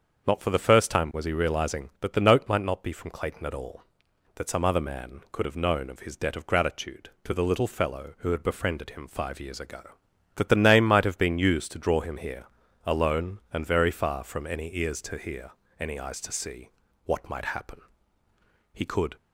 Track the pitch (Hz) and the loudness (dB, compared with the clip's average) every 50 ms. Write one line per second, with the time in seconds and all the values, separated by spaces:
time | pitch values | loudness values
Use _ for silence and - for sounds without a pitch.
0 | _ _ _ _ _ - 101 - - 107 90 90 - - 113 113 - - - 87 | _ _ _ _ _ 0 0 0 0 0 0 0 6 6 6 6 6 4 0 0
1 | 82 76 - 78 78 82 78 80 85 80 78 78 78 73 - 76 67 69 _ _ | 0 0 -4 -4 -4 -2 0 0 0 2 2 0 0 -2 -2 -6 -10 -12 _ _
2 | - 98 - 104 101 107 113 - - - 107 104 98 92 92 - - 90 87 - | -8 -4 -2 4 6 8 6 6 4 0 -2 -2 0 -2 -4 -4 -4 -10 -10 -8
3 | - - - - - 80 - - - 73 73 69 64 64 - - _ _ _ _ | -12 -12 -10 -6 -8 -8 -8 -6 -8 -8 -6 -6 -10 -10 -12 -16 _ _ _ _
4 | _ _ _ _ _ _ _ - - - - 90 85 92 90 85 76 69 69 65 | _ _ _ _ _ _ _ -10 -8 -4 -2 2 2 2 2 2 -2 -2 -8 -10
5 | 62 62 65 - - _ - - - 73 73 85 82 87 82 71 67 65 65 - | -12 -14 -16 -18 -18 _ -6 -6 -6 -6 -4 0 0 2 2 0 -2 -8 -12 -12
6 | - - 73 _ 87 78 - 82 - - 92 87 82 76 - - - - - - | -14 -14 -8 _ -4 -4 -4 -6 -2 2 2 2 2 2 -2 -6 -12 -12 -14 -18
7 | - - _ _ _ - 92 87 90 90 90 - 123 113 - - 92 71 65 67 | -20 -20 _ _ _ -4 -2 0 2 2 2 0 0 -4 0 -2 -2 -2 -2 -8
8 | 69 69 - _ - 90 87 80 - - - - - 95 85 71 67 - - - | -14 -16 -16 _ -2 -2 -2 0 -2 -4 -4 -2 -2 -2 -2 -4 -8 -12 -12 -14
9 | 71 73 - - 76 67 69 69 69 67 65 - 71 - - - - - - _ | -16 -10 -8 -8 -6 -6 -8 -10 -12 -14 -12 -12 -14 -14 -14 -16 -16 -20 -20 _
10 | _ _ _ _ _ _ _ - 104 - 107 104 104 110 110 113 113 110 107 101 | _ _ _ _ _ _ _ -4 2 4 4 6 8 10 10 8 8 8 6 6
11 | 98 104 92 - 95 87 85 85 90 95 87 76 - - - 85 - 90 82 80 | 6 2 0 2 2 2 2 4 4 4 4 2 0 -6 -12 -4 0 2 2 2
12 | 78 87 76 71 78 76 62 60 - - _ _ _ _ _ _ _ 85 82 80 | 0 -4 -8 -8 -8 -10 -10 -10 -14 -20 _ _ _ _ _ _ _ -2 2 2
13 | 80 78 76 80 85 92 98 104 _ _ - 80 78 - 85 85 85 87 - - | 2 2 2 0 -2 -4 -10 -12 _ _ -6 -6 -2 2 2 4 4 2 2 0
14 | - 76 69 67 - - - 80 73 80 87 80 80 85 90 90 82 80 73 - | -2 -2 -2 -4 -10 -8 -8 -8 -6 -6 -6 -6 -6 -6 -4 -2 -2 -2 -4 -6
15 | - - - 73 - 85 73 64 64 - - _ _ _ _ _ 80 78 73 69 | -8 -10 -12 -10 -8 -10 -10 -10 -12 -16 -20 _ _ _ _ _ -8 -8 -6 -8
16 | 65 67 65 - - - - - - 76 64 62 64 - _ _ _ _ _ _ | -8 -8 -10 -10 -10 -8 -8 -8 -8 -8 -10 -14 -18 -20 _ _ _ _ _ _
17 | _ - 80 - - - 71 62 - - - 69 - - - - - _ _ _ | _ -2 -2 -2 -2 -10 -10 -6 -6 -6 -6 -6 -8 -10 -18 -18 -20 _ _ _
18 | _ _ _ _ _ _ _ _ _ _ _ _ _ _ _ - - - - 101 | _ _ _ _ _ _ _ _ _ _ _ _ _ _ _ -8 -6 -2 0 -2
19 | 85 71 - _ _ _ | -2 -2 -4 _ _ _